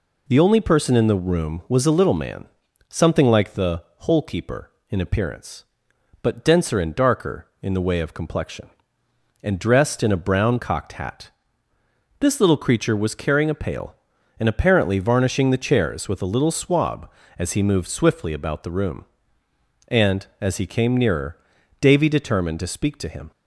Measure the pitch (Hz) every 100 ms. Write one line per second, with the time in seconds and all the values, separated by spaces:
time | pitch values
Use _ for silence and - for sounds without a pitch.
0 | _ _ _ 127 180 220 - 156 - 123
1 | 110 101 90 87 78 80 - 127 143 156
2 | 190 90 64 50 - _ _ _ _ -
3 | 165 160 131 110 98 - 90 82 _ _
4 | - 165 - 87 - 57 - _ _ 98
5 | 90 - 85 52 - - _ _ _ _
6 | _ _ 123 113 156 175 170 107 80 78
7 | 127 110 - 78 - _ 98 95 90 87
8 | 80 - 82 - 80 - - _ _ _
9 | _ _ _ _ 104 92 107 127 147 -
10 | 113 92 98 95 113 120 - 80 - -
11 | 64 _ - _ _ _ _ _ _ _
12 | _ _ 285 277 196 151 - 117 - 107
13 | 107 - - 143 156 151 - 64 50 _
14 | _ _ _ _ 113 - 180 185 85 98
15 | 92 123 127 - 135 127 - 127 76 -
16 | - 95 92 117 156 - - 170 85 55
17 | - _ _ - 90 104 101 98 87 -
18 | 165 - 85 76 80 76 - 90 98 65
19 | - _ _ _ _ _ _ _ _ 120
20 | 104 95 - _ 98 - 92 - 117 123
21 | 120 80 69 - _ _ _ _ 135 139
22 | 156 147 - 101 87 82 92 - 147 147
23 | - - 78 _